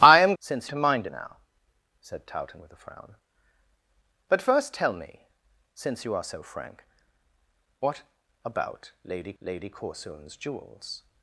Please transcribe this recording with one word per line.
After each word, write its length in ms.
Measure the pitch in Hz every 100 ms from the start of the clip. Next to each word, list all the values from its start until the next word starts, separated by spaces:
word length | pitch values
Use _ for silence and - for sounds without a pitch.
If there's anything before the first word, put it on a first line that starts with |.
"I 180 | 151 165
am 120 | 190 190
since 320 | - 135 -
to 80 | 143
mind 300 | 143 131 92
now," 260 | 67 - - _ _ _ _ _ _
said 260 | - 80 -
Towton 360 | 80 69 82
with 120 | 80
a 40 | -
frown; 400 | - - - - _ _ _ _ _ _ _ _ _ _ _
"but 160 | 185
first 280 | 254 277 277
tell 220 | - 156
me, 320 | 90 76 - _ _ _ _ _
since 320 | - 143 117 120
you 80 |
are 100 | 95
so 200 | 82 82
frank, 400 | - - 67 - _ _ _ _ _ _ _ _ _ _
what 240 | - 113 - _ _ _ 117
about 460 | 107 65 - - _
Lady 300 | - 90 85 98
Lady 300 | 90 90 98
Corsoon's 680 | - 101 - 101 76 73 -
jewels?" 680 | 151 127 - - - - _ _